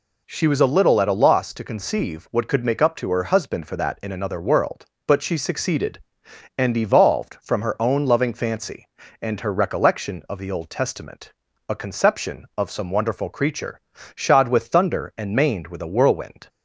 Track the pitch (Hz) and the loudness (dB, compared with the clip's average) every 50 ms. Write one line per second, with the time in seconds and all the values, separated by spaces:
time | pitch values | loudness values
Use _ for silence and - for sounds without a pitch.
0 | _ _ _ _ _ _ - - 160 156 143 131 143 127 139 185 196 156 123 104 | _ _ _ _ _ _ -4 0 2 2 4 4 2 4 4 4 4 4 4 4
1 | 98 101 98 101 127 160 135 90 - - - - 113 - 120 104 98 - - 214 | 4 2 2 4 4 6 6 4 0 -4 -12 -12 -10 -10 -10 -10 -6 -4 -4 -4
2 | 156 92 78 80 - _ - 117 113 - - 131 120 120 113 - 151 165 160 - | -2 -4 -6 -10 -12 _ -2 -2 0 0 -2 0 0 -2 2 2 2 0 0 -2
3 | - 98 90 90 90 90 - 196 160 - 110 87 78 - 95 85 82 73 - _ | -4 0 0 0 0 2 2 0 2 0 -6 -6 -6 -6 -4 -4 -2 -4 -4 _
4 | - 98 95 92 98 95 92 85 87 107 151 135 80 - - _ - _ _ _ | -8 -8 -6 -6 -6 -6 -6 -6 -2 0 2 2 0 -2 -6 _ -18 _ _ _
5 | _ - 147 139 - - 175 151 - - 151 - - - 165 143 98 - - - | _ 2 2 2 2 -4 -4 -4 -4 -6 -6 -4 -2 -2 -2 0 -2 -4 -6 -10
6 | - _ _ _ _ - - - - - _ - 131 123 117 117 113 98 123 151 | -20 _ _ _ _ -20 -20 -20 -20 -12 _ -2 0 0 0 0 0 4 6 6
7 | 190 131 82 58 - _ - - _ - 120 104 110 113 - - 113 123 135 143 | 6 6 4 0 -4 _ -18 -20 _ -4 -4 -2 -2 -4 -2 -2 0 0 0 0
8 | 147 131 120 117 127 120 113 - 120 113 113 110 - - - - _ _ _ _ | 2 2 2 2 2 -2 -2 -4 -4 -4 -2 -4 -6 -10 -12 -14 _ _ _ _
9 | - - - _ - 113 107 101 - 107 98 98 101 - - - 107 165 185 - | -20 -20 -14 _ -6 -4 -4 -2 -2 -2 0 0 0 0 0 2 2 2 2 0
10 | - - 92 85 - - 101 92 95 95 95 85 85 _ - - 131 127 - - | -8 -8 -8 -10 -8 -10 -8 -8 -6 -4 -4 -6 -6 _ -6 -4 -4 -4 -6 -12
11 | 85 - - _ - - _ _ _ _ _ _ _ - 107 - - 101 95 - | -14 -14 -16 _ -20 -20 _ _ _ _ _ _ _ -8 -8 -6 -6 -10 -4 2
12 | - 202 208 - - 92 71 67 - _ _ - 101 - - - 98 90 92 104 | 2 2 2 0 -8 -8 -8 -10 -16 _ _ -6 -6 -4 -4 -8 -6 -2 -2 0
13 | 107 113 107 - 101 90 - - 139 156 147 - 98 - - _ _ _ _ - | 0 0 -4 -4 -6 -8 -4 -4 -4 -4 -4 -6 -10 -10 -12 _ _ _ _ -20
14 | - - _ - - - 147 135 135 120 123 117 - - - 170 196 175 98 80 | -20 -20 _ -8 2 4 6 6 6 4 2 0 2 4 2 2 2 2 -2 -4
15 | 69 - _ - 110 98 101 123 151 151 113 87 80 82 87 80 85 82 92 117 | -4 -6 _ -8 -6 0 2 2 2 2 0 -4 -6 -10 -8 -8 -8 -2 2 4
16 | 131 139 101 80 - - - - - _ _ _ | 4 4 4 0 -4 -12 -14 -20 -20 _ _ _